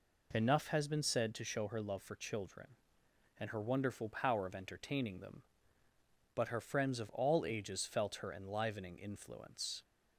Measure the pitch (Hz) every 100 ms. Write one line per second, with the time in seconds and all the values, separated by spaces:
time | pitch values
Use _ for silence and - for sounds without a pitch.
0 | _ _ _ 113 113 151 - 156 147 151
1 | 143 127 110 113 113 - 104 113 104 98
2 | - 98 - 110 95 - - - _ _
3 | _ _ _ - 110 110 107 131 131 -
4 | 110 - 135 113 92 95 95 - - 143
5 | 117 90 98 - _ _ _ _ _ _
6 | _ _ _ - 113 117 - 143 135 120
7 | 110 - 131 160 85 110 98 95 - 117
8 | 104 - 101 92 95 104 113 104 90 87
9 | 104 101 - 57 - - - - _ _
10 | _